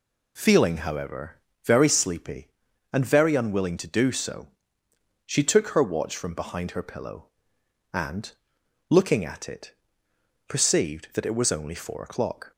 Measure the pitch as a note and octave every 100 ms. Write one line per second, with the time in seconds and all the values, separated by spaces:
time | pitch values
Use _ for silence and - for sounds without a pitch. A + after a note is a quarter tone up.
0 | _ _ _ - - G3 G2 E2 D#2+ D2
1 | C#2 C2+ D2+ - _ _ - A#2+ D3+ -
2 | - E2+ - C2+ - _ _ _ _ C3+
3 | B2 D3 D#3+ C#3+ A2+ G2 F#2 E2+ D#2+ G#2+
4 | B2+ A#2 - - C#2+ _ _ _ _ _
5 | _ _ - - C#3+ G#3+ G#3+ E3 A#2 D#2+
6 | - - F2+ E2 - F2+ F2 F#2 - -
7 | B1 G1+ _ _ _ _ _ _ _ F#2+
8 | D2 F2+ - _ _ _ _ _ _ E3
9 | F#3 C3 D#2 - - - - _ _ _
10 | _ _ _ _ _ C#3 - F3+ E2+ D#2
11 | - - - A2+ A#2+ D#2+ D2+ E2 - -
12 | - - A2 - -